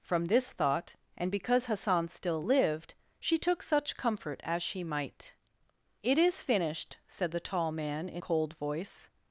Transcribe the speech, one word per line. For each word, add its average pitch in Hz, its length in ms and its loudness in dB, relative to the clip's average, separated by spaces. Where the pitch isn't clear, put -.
From 170 240 0
this 220 260 2
thought, 151 440 0
and 185 160 -2
because 240 360 2
Hassan 185 400 0
still 165 340 -2
lived, 170 560 2
she - 180 0
took 349 240 0
such - 360 0
comfort 208 480 -2
as 170 180 -2
she - 180 -4
might. 147 540 -6
"It 262 140 4
is 339 220 4
finished," 175 680 -2
said - 280 -4
the 170 100 -2
tall 165 300 -2
man, 156 340 -4
in 175 160 -8
cold 160 400 0
voice. 151 540 -6